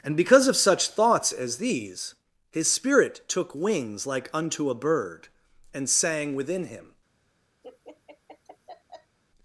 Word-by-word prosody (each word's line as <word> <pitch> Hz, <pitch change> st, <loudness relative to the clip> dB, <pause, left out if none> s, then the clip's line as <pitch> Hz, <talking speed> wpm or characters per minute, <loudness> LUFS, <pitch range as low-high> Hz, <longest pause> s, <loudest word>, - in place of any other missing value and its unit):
And 150 Hz, +2 st, -5 dB
because 260 Hz, +10 st, +6 dB
of 255 Hz, -, +2 dB
such 195 Hz, -3 st, +4 dB
thoughts 220 Hz, +2 st, +3 dB
as 120 Hz, -1 st, -6 dB
these, 115 Hz, -, -6 dB, 0.3 s
his 160 Hz, 0 st, +1 dB
spirit 285 Hz, -, +2 dB
took 180 Hz, -3 st, -4 dB
wings 140 Hz, -, -4 dB
like 130 Hz, -2 st, -6 dB
unto 155 Hz, -2 st, -3 dB
a 125 Hz, -, -4 dB
bird 150 Hz, +7 st, -4 dB, 0.5 s
and 135 Hz, -2 st, -6 dB
sang 150 Hz, -4 st, +1 dB
within 170 Hz, +7 st, -5 dB
him. -, -, -19 dB
160 Hz, 120 wpm, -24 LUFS, 135-200 Hz, 0.5 s, because